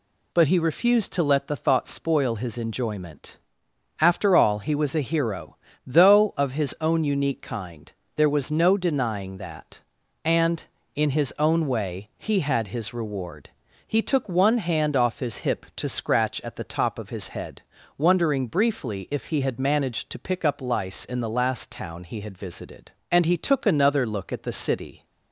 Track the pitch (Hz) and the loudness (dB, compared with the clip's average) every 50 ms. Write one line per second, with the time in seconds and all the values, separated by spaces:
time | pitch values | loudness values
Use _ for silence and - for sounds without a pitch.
0 | _ _ _ _ _ _ _ 170 165 135 185 175 156 165 - - - 240 240 233 | _ _ _ _ _ _ _ 2 4 4 4 2 2 0 -2 0 0 2 2 2
1 | 196 - - - 160 143 139 139 - - 151 - _ 147 135 123 - - - - | 0 0 -2 -2 2 2 2 2 2 -4 -8 -2 _ 2 2 2 0 -4 -16 -8
2 | _ 165 160 147 139 123 117 101 123 120 104 120 113 113 110 - 123 110 107 98 | _ 0 2 2 2 0 -2 -2 -4 -4 -4 -4 -4 -4 -4 -2 -2 -2 -2 -4
3 | 90 85 76 - - - - _ _ _ _ _ _ _ _ _ _ _ _ - | -6 -10 -12 -14 -18 -20 -20 _ _ _ _ _ _ _ _ _ _ _ _ 2
4 | 156 170 170 - - 202 185 151 123 107 104 104 98 151 151 143 151 135 - 160 | 2 2 2 2 2 4 6 6 6 4 2 0 -2 -2 -2 0 -2 0 0 -2
5 | 131 117 156 156 131 113 98 87 80 - - _ _ _ - _ _ 131 123 165 | -2 0 -2 0 0 0 -2 -4 -8 -12 -18 _ _ _ -20 _ _ 2 4 6
6 | 180 196 202 208 214 202 - - 143 131 131 151 151 135 - _ 160 160 165 165 | 8 8 8 6 4 0 0 -2 -2 -2 0 -2 -2 -2 -2 _ -2 0 0 0
7 | 156 143 143 143 139 139 135 _ - - 127 104 92 87 82 76 80 - _ _ | 0 0 0 0 0 -2 -2 _ -8 -8 -6 -6 -6 -8 -12 -16 -18 -20 _ _
8 | _ _ _ - 151 147 143 147 131 - 151 160 170 180 196 196 180 175 151 139 | _ _ _ 0 0 2 2 0 -2 0 0 2 4 2 2 2 0 -2 0 0
9 | 123 113 107 101 98 95 95 92 98 85 80 78 - _ - - _ _ _ _ | 0 -2 -2 -4 -6 -8 -8 -8 -10 -10 -10 -12 -14 _ -20 -20 _ _ _ _
10 | _ _ _ _ _ 160 165 170 165 165 170 165 - _ _ _ _ _ _ 147 | _ _ _ _ _ 0 2 2 2 2 0 -2 -8 _ _ _ _ _ _ 0
11 | 151 147 131 151 143 123 - - 151 160 160 165 160 143 127 113 101 92 87 92 | 0 2 2 0 0 -2 0 0 2 2 2 2 0 0 0 -2 -2 -2 -4 -8
12 | 104 _ _ _ - - 220 190 143 143 135 117 110 95 101 120 110 - - 120 | -10 _ _ _ -4 0 0 0 2 2 0 0 0 -2 -4 -6 -6 -4 -6 -6
13 | 110 107 104 98 90 85 76 76 - - _ _ _ _ _ _ _ _ - 220 | -6 -4 -4 -6 -6 -6 -10 -14 -16 -20 _ _ _ _ _ _ _ _ -2 -2
14 | 220 - - 262 - - 175 175 190 214 240 240 165 170 165 156 151 151 143 131 | 0 2 0 0 0 0 2 4 4 4 2 2 0 0 0 2 0 2 2 2
15 | 123 117 - - 127 120 - - - 151 117 - - - _ - - 139 - - | 2 2 0 -2 -6 -6 -6 -2 -2 -2 -2 -2 -4 -16 _ -6 -6 -4 -4 -4
16 | - - 135 117 113 107 - - - 117 _ - 110 _ - - 131 117 - 120 | -2 0 2 2 2 0 -2 -8 -10 -10 _ -8 -8 _ -2 0 0 0 0 -4
17 | 104 - 120 107 - - - 110 92 80 71 - _ _ _ - - - _ - | -8 -6 -6 -8 -8 -6 -6 -6 -6 -6 -10 -14 _ _ _ -20 -20 -20 _ 0
18 | 139 170 185 180 170 156 143 135 131 113 - 180 226 240 - - - 127 104 98 | 2 4 4 4 2 2 2 0 -2 -2 0 0 0 0 0 -2 -6 -4 -4 -4
19 | 95 - 139 143 - - 160 147 131 135 120 110 131 139 147 147 139 131 117 - | -4 -4 -6 -6 -4 -2 -2 0 0 -2 -2 -2 0 0 0 0 0 -2 -4 -6
20 | - _ - 135 _ - 185 - - 151 - - 131 123 120 107 95 95 - - | -10 _ -12 -12 _ -6 -4 0 0 -2 -2 -2 -4 -2 -2 -2 -2 -6 -8 -12
21 | - - 123 127 120 110 110 123 123 127 131 - - _ - - 98 85 82 87 | -10 -6 -4 -4 -2 -2 0 0 0 0 -2 -4 -8 _ -10 -8 -8 -8 -8 -10
22 | 90 87 123 107 98 107 98 - 101 90 - - 90 - - - - - _ _ | -10 -8 -8 -8 -8 -8 -8 -8 -8 -8 -8 -8 -12 -12 -12 -18 -18 -20 _ _
23 | _ _ 175 175 170 160 175 165 - - 185 - - 208 165 143 139 143 139 143 | _ _ 2 2 4 2 0 0 2 0 0 2 4 2 4 4 4 4 4 2
24 | 127 113 107 101 95 - 131 113 - 123 - - - - 127 92 90 71 - - | 0 0 -2 -4 -4 -4 -8 -6 -6 -8 -6 -4 0 -2 -2 -2 -2 -14 -14 -20
25 | _ _ _ _ _ _ | _ _ _ _ _ _